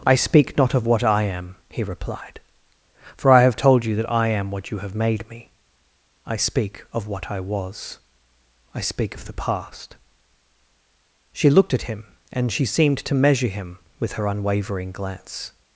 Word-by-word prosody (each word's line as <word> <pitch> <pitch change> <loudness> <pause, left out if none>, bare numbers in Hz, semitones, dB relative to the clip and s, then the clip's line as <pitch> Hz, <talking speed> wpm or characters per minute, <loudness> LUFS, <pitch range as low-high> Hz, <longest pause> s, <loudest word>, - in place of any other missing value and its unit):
"I 130 - +7
speak 145 +3 +4
not 135 -3 +4
of 125 -4 +1
what 120 0 +3
I 105 -2 +3
am," 90 -2 -6
he 115 - -4
replied, 90 -3 -9 0.8
"for 135 - +4
I 125 -1 +10
have 125 -2 +5
told 130 -2 +5
you 110 -1 -1
that 110 +1 -2
I 115 -1 +2
am 100 -3 -1
what 100 -1 -8
you 105 - -5
have 100 +1 -9
made 110 0 -1
me. 115 0 -16 0.7
I - - -4
speak 100 -1 -1
of 110 -3 -5
what 100 -2 -7
I 100 - -5
was. 95 +1 -7 0.7
I - - -6
speak - - -3
of - - -15
the - - -12
past." - - -6 1.3
She 145 - +4
looked 190 +2 +5
at 130 - 0
him 110 -2 -8 0.3
and 125 -2 -1
she 135 - 0
seemed 140 +5 +3
to - - -4
measure 135 -2 +4
him 95 -4 -8 0.2
with - - -3
her 105 - -3
unwavering 100 -2 -3
glance. 95 0 -8
110 Hz, 180 wpm, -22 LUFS, 100-125 Hz, 1.3 s, I